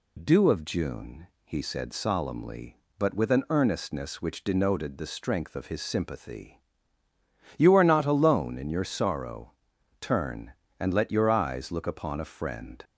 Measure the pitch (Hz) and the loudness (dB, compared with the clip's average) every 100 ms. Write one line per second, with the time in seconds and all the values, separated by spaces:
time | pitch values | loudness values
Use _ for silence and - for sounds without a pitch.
0 | _ - 85 180 190 95 76 87 76 57 | _ -12 4 6 6 4 0 -2 -2 -4
1 | 57 67 87 _ _ 78 - 69 62 - | -10 -14 -18 _ _ -6 -4 -6 -6 -4
2 | 110 95 69 60 57 57 58 _ _ _ | -2 0 -2 -6 -8 -10 -12 _ _ _
3 | 101 95 110 127 - 156 127 80 - 71 | -2 0 2 2 4 2 4 2 -6 -8
4 | 69 - 82 - - 95 98 92 76 69 | -8 -4 -6 -4 -2 2 2 0 -4 -8
5 | 78 - - 95 78 67 - 80 - 107 | -10 -6 -2 -2 -4 -10 -8 -8 -4 -4
6 | 85 69 - 58 98 _ _ _ _ _ | -4 -8 -12 -14 -14 _ _ _ _ _
7 | _ _ _ _ - - 160 190 170 156 | _ _ _ _ -20 4 6 8 6 4
8 | 143 143 156 120 62 62 71 85 95 - | 2 4 6 4 0 -6 -4 -4 -4 -2
9 | 104 73 62 55 55 _ _ _ _ _ | -2 -2 -6 -12 -16 _ _ _ _ _
10 | - 117 69 57 55 - _ _ 92 92 | -2 0 0 -6 -12 -20 _ _ 0 0
11 | 110 107 110 110 76 64 67 82 - - | 0 2 2 2 0 -4 -6 -4 -4 -6
12 | 80 76 73 - 76 57 - 55 - | -6 -4 -6 -6 -6 -6 -12 -16 -20